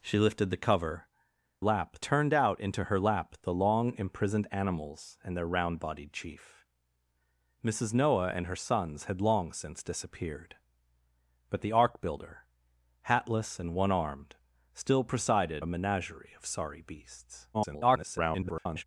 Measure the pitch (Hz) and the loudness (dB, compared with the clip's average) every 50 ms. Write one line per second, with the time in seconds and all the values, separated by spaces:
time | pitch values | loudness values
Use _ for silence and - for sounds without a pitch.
0 | - - - 104 107 107 104 - 107 92 92 - - 120 104 90 85 80 76 - | -4 2 4 4 4 4 4 2 0 0 0 -2 2 2 2 2 2 -4 -6 -8
1 | - _ _ _ _ _ _ _ _ _ _ _ 95 104 107 95 85 - - - | -12 _ _ _ _ _ _ _ _ _ _ _ 2 2 2 2 0 -6 -8 -12
2 | - - 143 143 147 143 151 147 127 107 92 - 104 101 - - 90 - 104 95 | -2 2 2 4 4 4 4 4 4 4 2 2 -2 -2 -2 -2 -2 0 0 2
3 | 95 107 107 90 80 _ - _ - 90 87 90 95 101 110 113 120 123 120 - | 4 2 2 2 -2 _ -14 _ -4 -2 0 4 4 4 4 4 2 0 -2 -4
4 | 101 92 - - 107 98 107 107 104 - - 98 98 98 90 80 76 73 78 - | -6 -6 -2 -2 -2 2 2 0 0 0 -2 -2 0 0 -2 -2 -6 -10 -12 -16
5 | - - - _ - 92 90 87 85 85 90 90 87 85 85 80 - 78 78 - | -18 -20 -20 _ -10 -6 -4 -4 -2 0 0 0 2 0 -2 -4 -6 -8 -8 -8
6 | 73 78 - - - 85 73 - - - - - _ _ _ _ _ _ _ _ | -12 -14 -12 -12 -12 -12 -14 -14 -20 -20 -20 -20 _ _ _ _ _ _ _ _
7 | _ _ _ _ _ _ _ _ _ _ _ _ - 113 107 - 120 107 113 123 | _ _ _ _ _ _ _ _ _ _ _ _ -2 -2 0 0 -2 0 2 4
8 | 139 151 131 95 90 92 92 90 90 87 92 - - - 123 107 90 80 73 73 | 4 4 4 4 2 0 -2 -2 -4 -4 -6 -8 -2 -2 0 0 0 -4 -8 -10
9 | - - 98 90 101 107 113 104 87 80 - - - 76 73 - - - 85 - | -6 -6 -4 0 2 2 2 2 0 -4 -8 -10 -12 -10 -12 -10 -8 -8 -8 -8
10 | - - - - 90 82 73 67 85 - - _ _ _ _ _ _ _ _ _ | -8 -12 -10 -8 -6 -6 -6 -8 -14 -18 -20 _ _ _ _ _ _ _ _ _
11 | _ _ _ _ _ _ _ _ _ _ - 95 - 107 110 117 120 117 - - | _ _ _ _ _ _ _ _ _ _ -6 -4 -2 2 6 6 6 6 4 -2
12 | - 87 76 - - - - - _ _ _ _ _ _ _ _ _ _ _ _ | -4 -4 -4 -4 -8 -16 -16 -20 _ _ _ _ _ _ _ _ _ _ _ _
13 | _ - 120 123 - - 113 110 107 - - - 87 85 82 90 95 98 95 90 | _ 2 2 2 2 0 -2 -2 -2 -4 -8 -8 -6 -4 0 2 2 4 4 2
14 | 80 73 71 69 - _ - _ _ _ _ _ _ _ _ - - - 135 131 | 2 -2 -6 -8 -14 _ -20 _ _ _ _ _ _ _ _ -10 0 2 2 2
15 | 123 - - 117 - - 113 104 92 80 80 76 78 85 87 87 92 101 101 92 | 2 0 -4 -2 2 2 4 4 4 0 -2 -4 -4 -4 -4 -2 0 0 0 0
16 | 82 - - - - - - - - - - - 82 76 73 80 82 - 80 73 | -2 -6 -12 -16 -18 -20 -20 -14 -12 -8 -6 -6 -6 -6 -8 -12 -14 -16 -16 -16
17 | - - - - - _ - - - _ - 107 107 - 71 76 113 123 127 - | -16 -20 -20 -20 -20 _ -20 -20 -20 _ -2 -2 -2 -2 -2 2 4 4 4 4
18 | 78 - - 87 85 80 80 95 92 92 85 80 _ 90 80 78 - | 2 -6 -2 0 2 2 2 0 -2 -2 -4 -4 _ -4 -6 -4 -8